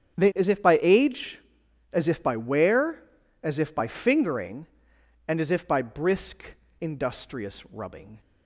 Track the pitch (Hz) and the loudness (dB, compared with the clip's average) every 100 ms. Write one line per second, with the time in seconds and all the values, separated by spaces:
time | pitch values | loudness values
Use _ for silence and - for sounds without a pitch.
0 | _ - 196 196 185 202 190 160 170 208 | _ 2 2 4 0 4 4 6 6 6
1 | 285 247 - - _ _ _ _ _ 180 | 4 -2 -14 -16 _ _ _ _ _ -2
2 | 156 160 143 117 117 143 170 240 311 311 | 0 -2 -2 -4 -2 2 4 4 0 -6
3 | _ _ _ _ 160 143 151 - 113 - | _ _ _ _ -6 -4 -4 -4 -6 0
4 | 233 294 202 123 90 117 170 _ _ _ | 2 2 0 -4 -6 -12 -18 _ _ _
5 | _ _ - 160 151 175 - 143 117 147 | _ _ -4 -2 0 -2 0 -2 -2 -2
6 | 170 190 - - - - _ _ 165 143 | 0 0 -4 -14 -20 -20 _ _ -10 -4
7 | 131 - - 131 101 - - 101 95 - | -6 -6 -12 -10 -10 -10 -16 -12 -12 -14
8 | 104 107 _ _ | -20 -20 _ _